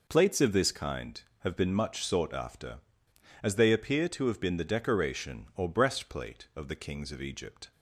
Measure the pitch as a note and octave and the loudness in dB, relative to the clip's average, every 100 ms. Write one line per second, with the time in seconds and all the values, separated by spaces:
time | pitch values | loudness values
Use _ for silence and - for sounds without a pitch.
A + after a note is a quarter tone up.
0 | _ - F#3+ - C3+ G2 F2 - D2 C2 | _ 4 4 4 4 4 2 0 -6 -6
1 | A#1+ - _ _ F#2+ F2+ F2+ G2 A2 - | -8 -14 _ _ -4 0 2 2 0 -4
2 | - F#2 D#2 C2 B1 - B1+ A#1 _ _ | 0 0 0 -4 -8 -10 -14 -14 _ _
3 | _ _ - - A2+ G2 A2+ A2 - C#3+ | _ _ -20 -4 -2 4 6 6 2 0
4 | E3+ - B2+ G#2 F#2 F2 E2 A2 B2 G#2+ | 0 0 -2 0 -2 -2 -2 -2 0 0
5 | D2+ - - A#1+ G#1+ - F2 F#2+ C3 - | 0 -2 -8 -12 -12 -4 -2 2 2 0
6 | - C#2+ A1+ - - D2+ C#2 D2+ - C#2+ | -8 -10 -10 -12 -14 -12 -10 -10 -8 -8
7 | C#2+ C#2 C#2 B1+ - _ - _ | -8 -8 -8 -8 -14 _ -20 _